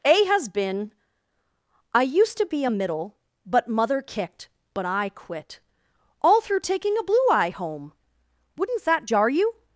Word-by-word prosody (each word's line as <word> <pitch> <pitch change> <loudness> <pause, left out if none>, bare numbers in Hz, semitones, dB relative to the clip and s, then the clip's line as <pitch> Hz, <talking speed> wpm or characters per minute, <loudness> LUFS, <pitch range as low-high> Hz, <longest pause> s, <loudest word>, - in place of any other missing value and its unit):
"A 335 +9 +6
has 395 - +1
been. 200 +2 -4 1.0
I 235 +2 +5
used 415 - +2
to 425 - +1
be 305 -6 -4
a 255 - +1
middle, 190 -3 -4 0.3
but 240 +5 +1
mother 230 +4 0
kicked, 205 -9 -9 0.2
but 195 -2 -5
I 200 +2 -1
quit. 170 -5 -13 0.6
All 445 +2 +6
through 400 -3 -1
taking 410 +3 -1
a 450 - -2
blue 470 +5 +3
eye 170 - +3
home! 155 -5 -10 0.6
Wouldn't 435 +5 -3
that 325 -6 +2
jar 220 -1 +3
you?" 405 - +1
245 Hz, 160 wpm, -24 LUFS, -, 1.0 s, A